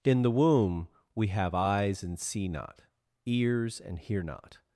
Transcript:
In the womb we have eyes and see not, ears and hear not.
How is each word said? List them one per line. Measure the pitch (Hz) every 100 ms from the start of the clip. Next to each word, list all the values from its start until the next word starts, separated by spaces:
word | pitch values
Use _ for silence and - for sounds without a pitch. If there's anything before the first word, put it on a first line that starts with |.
In | 135 127
the | 120
womb | 120 160 143 98 87 87 _ _
we | - 107
have | 104 90
eyes | 90 98 101 101 98
and | 87 87
see | - 107 95
not, | 78 - - _ _ _ _ -
ears | 120 120 120 117 -
and | 92 87
hear | - 101
not. | 80 57 - - _